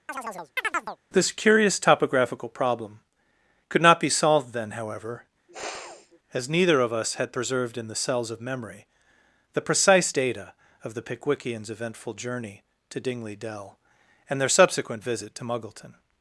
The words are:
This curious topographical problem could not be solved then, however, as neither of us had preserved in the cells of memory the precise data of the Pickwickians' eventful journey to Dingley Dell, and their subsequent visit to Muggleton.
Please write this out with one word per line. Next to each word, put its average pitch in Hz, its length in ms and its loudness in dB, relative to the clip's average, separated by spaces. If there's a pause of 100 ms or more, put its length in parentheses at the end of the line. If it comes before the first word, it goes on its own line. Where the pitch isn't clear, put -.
(1120)
This 185 180 4
curious 214 480 4
topographical 131 680 4
problem 113 520 -4 (680)
could 165 140 0
not 165 180 8
be 160 100 -2
solved 143 440 2
then, 110 180 -6
however, 110 540 -10 (1080)
as 123 160 -4
neither 165 320 4
of 117 120 2
us 113 220 -4
had 120 160 -4
preserved 123 460 -4
in 113 100 -10
the 107 80 -12
cells 120 360 -2
of 107 100 -10
memory 117 460 -10 (640)
the 147 80 -2
precise 180 500 4
data 110 460 -4 (280)
of 117 120 -12
the 113 80 -8
Pickwickians' 120 680 -6
eventful 113 460 -10
journey 113 500 -10 (240)
to - 120 -8
Dingley 117 360 -6
Dell, 104 420 -12 (520)
and 135 100 -2
their 135 80 2
subsequent 123 540 2
visit 107 320 -6
to - 100 -14
Muggleton. 117 520 -10 (240)